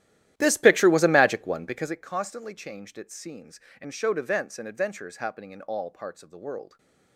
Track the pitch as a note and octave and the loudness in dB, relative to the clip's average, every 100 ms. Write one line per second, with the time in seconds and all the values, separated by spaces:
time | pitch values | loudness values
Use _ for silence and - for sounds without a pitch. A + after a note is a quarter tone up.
0 | _ _ _ _ D4 - A3 - F#3+ D#3+ | _ _ _ _ 2 8 6 8 6 6
1 | E3 D3+ B2 - F#2 E2 F2 B2 D#3 D#3+ | 6 8 6 2 -4 -6 -6 -8 -8 -8
2 | - F3+ G3+ A#3+ A3 G3 D3 G2+ G2+ - | -8 -8 -8 -12 -16 -14 -14 -14 -16 -18
3 | G2+ - E3+ B2+ D#2+ - _ - C#3+ - | -16 -16 -16 -16 -20 -20 _ -18 -16 -4
4 | A3+ F3 B2 G3 C3 - A2 G#2+ G3+ G3+ | -2 -2 -2 -4 -4 -10 -12 -6 -6 -6
5 | F2+ - A2+ G2+ G2 F#2+ - G#2+ F2 _ | -16 -8 -8 -8 -16 -16 -8 -6 -8 _
6 | G2+ - E2 E2+ B2+ A#2+ G1+ _ _ _ | -14 -14 -20 -16 -12 -12 -14 _ _ _
7 | _ | _